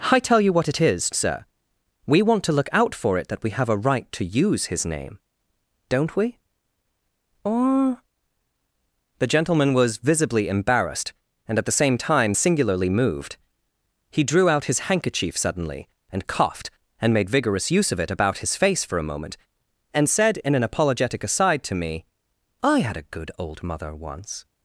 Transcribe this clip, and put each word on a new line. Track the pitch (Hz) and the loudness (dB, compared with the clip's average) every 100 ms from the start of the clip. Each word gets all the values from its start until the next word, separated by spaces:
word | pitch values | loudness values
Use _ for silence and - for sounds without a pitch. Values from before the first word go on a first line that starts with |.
| - | 4
I | 262 | 2
tell | - 233 | 4 4
you | 202 | 4
what | 170 151 | 2 0
it | 143 | 2
is, | 160 90 - | 2 2 -2
sir, | - 95 67 - _ _ _ _ _ | -2 -4 -4 -12 _ _ _ _ _
we | - 160 | 2 2
want | 214 220 | 4 2
to | - | 2
look | 143 135 | 0 0
out | 190 240 | 0 0
for | - 113 92 | 0 -2 -2
it | - | -2
that | 101 | -6
we | 113 | -4
have | 104 120 | -2 -2
a | 104 | 0
right | 127 127 - | 0 -2 -4
to | - | -8
use | 90 107 202 131 | -4 0 0 0
his | - 85 | -2 -4
name, | 85 76 67 - _ _ _ _ _ _ _ | -4 -6 -8 -16 _ _ _ _ _ _ _
don't | 127 160 | -2 0
we?" | - 226 - _ _ _ _ _ _ _ _ _ _ | -2 -4 -6 _ _ _ _ _ _ _ _ _ _
or | 202 233 262 269 269 247 _ _ _ _ _ _ _ _ _ _ _ _ | -4 0 2 4 2 -2 _ _ _ _ _ _ _ _ _ _ _ _
The | 123 | 0
gentleman | 151 165 160 139 | 2 2 2 4
was | 127 120 107 | 4 2 2
visibly | 127 160 147 113 90 | 0 2 2 0 0
embarrassed, | 98 98 123 85 69 - _ _ _ - | 0 2 2 0 -4 -10 _ _ _ -2
and | 110 | -2
at | |
the | - | 0
same | - 143 123 | 0 2 0
time | - 151 110 | 2 2 2
singularly | 101 180 160 113 92 92 | 2 2 2 2 2 2
moved. | 101 127 73 - - _ _ _ _ _ _ _ | 2 0 -2 -10 -16 _ _ _ _ _ _ _
He | - | -2
drew | 131 160 180 | 2 4 4
out | 151 | 2
his | - 131 | 0 -4
handkerchief | - 185 123 - 87 - | 0 -2 -2 -4 -4 -2
suddenly, | 92 92 80 67 - _ _ | -4 -2 -6 -8 -14 _ _
and | 95 - | -8 -6
coughed, | - 135 - - _ _ _ | 0 0 -2 -18 _ _ _
and | 113 | 2
made | 110 98 | 2 2
vigorous | 135 113 98 - | 0 2 -2 2
use | 185 202 | 2 2
of | 90 | -2
it | 82 | -4
about | 95 101 - | 0 0 0
his | - | -6
face | - 196 185 | 0 0 0
for | - 87 | -2 -4
a | |
moment, | 78 73 76 - _ _ _ _ _ | -4 -8 -10 -14 _ _ _ _ _
and | 151 147 | 0 2
said | - 220 202 | 2 2 0
in | 139 139 | 0 0
an | |
apologetic | 117 - 147 123 123 - | 0 0 0 2 -2 -2
aside | 104 - 190 151 | -6 0 2 0
to | - 92 | -2 -4
me: | 82 80 _ _ _ _ _ _ | -4 -6 _ _ _ _ _ _
"I | 277 294 | 2 2
had | 123 82 | 0 -6
a | |
good | 76 82 80 - | -10 -12 -12 -8
old | 85 76 | -8 -6
mother | 90 80 80 78 | -8 -6 -8 -10
once." | 78 73 98 - _ _ | -10 -12 -12 -14 _ _